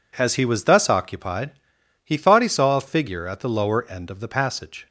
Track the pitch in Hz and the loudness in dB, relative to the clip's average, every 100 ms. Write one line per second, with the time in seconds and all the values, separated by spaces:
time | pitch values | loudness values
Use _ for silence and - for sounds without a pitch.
0 | _ - 123 - 127 110 - 196 - 98 | _ -4 -2 0 0 0 4 4 4 0
1 | - - 95 92 139 _ _ _ _ _ | -2 -12 -8 -8 -8 _ _ _ _ _
2 | _ 151 180 220 240 - 135 139 - 160 | _ 0 6 6 4 2 2 2 0 -4
3 | 131 87 87 98 131 110 104 110 - 92 | -2 -8 -8 -6 -4 -2 0 -2 -4 -12
4 | 87 95 113 131 135 - 78 - - | -12 -12 -6 -4 -4 -6 -14 -18 -20